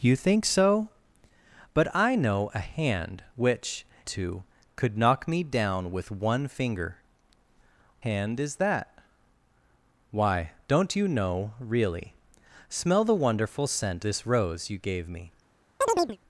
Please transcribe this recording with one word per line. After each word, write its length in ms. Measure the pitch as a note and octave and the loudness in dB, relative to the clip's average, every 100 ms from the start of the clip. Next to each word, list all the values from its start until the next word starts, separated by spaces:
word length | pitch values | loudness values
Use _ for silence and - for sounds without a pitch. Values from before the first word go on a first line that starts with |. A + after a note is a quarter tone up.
"You 140 | B2 | 4
think 300 | C3 F#3 G#3+ | 4 4 2
so? 440 | - - F#3+ G#3 G#3+ _ _ _ _ _ _ - - | 2 4 4 4 0 _ _ _ _ _ _ -20 -2
But 200 | D3+ D#3+ | 2 2
I 200 | F3+ A3+ | 2 2
know 340 | B3+ A#2+ G2 G#2 | 4 2 2 0
a 40 | G#2 | -4
hand 640 | - - D3+ F#2+ E2 F#2 - | -6 -2 -2 -2 -4 -10 -16
which, 500 | - B2 A#2+ - - - - - | 0 0 2 -4 -10 -14 -18 -10
to, 360 | - F2+ F#2 - _ _ | -6 -4 -6 -14 _ _
could 220 | - B2 G#2+ | -4 -2 4
knock 320 | A#2 C3 - | 4 4 0
me 140 | E3+ | -4
down 480 | D#3+ B2 G#2 F#2 F2+ | -2 0 0 0 -2
with 200 | F#2 - | -6 -6
one 360 | G2+ G#2+ B2 C#3 | -2 0 0 -2
finger." 500 | - B2+ G2+ E2+ - _ _ _ _ _ _ _ _ _ _ | -4 -4 -2 -6 -8 _ _ _ _ _ _ _ _ _ _
"Hand 380 | A#2 G2+ G#2 A#2+ | -4 -2 -2 -4
is 160 | D3 - | -6 -2
that?" 320 | G3 D3+ - - _ _ _ _ _ _ _ _ _ _ _ | 0 0 -6 -18 _ _ _ _ _ _ _ _ _ _ _
"Why, 400 | G#2 G#2 F2+ E2 - - | 0 2 2 -2 -12 0
don't 300 | C#3+ F#3 G3 | 0 2 0
you 100 | G3+ | 0
know 480 | B2+ F#2+ F2+ G#2 A2+ | 0 0 -2 -4 -10
really? 560 | A#2 A#2 G2+ E2+ - _ _ _ _ - - | -2 0 0 -2 -10 _ _ _ _ -20 -12
Smell 360 | - F3 F#3+ | -4 2 2
the 100 | A3 | 4
wonderful 540 | G#3 C3 G#2+ A2 - C#3+ | 2 2 2 -2 -2 -4
scent 360 | - G2+ F2 | -2 -4 -2
this 240 | G#2+ G2+ | -4 -4
rose 460 | A2+ B2 F#2 E2 - | 0 0 0 -4 -8
you 80 | G2 | -8
gave 300 | G2 F#2 E2 | -4 -6 -6
me." 260 | E2+ E2+ _ _ _ _ _ A#4 F#4+ D4 G3+ | -12 -14 _ _ _ _ _ 0 2 0 -4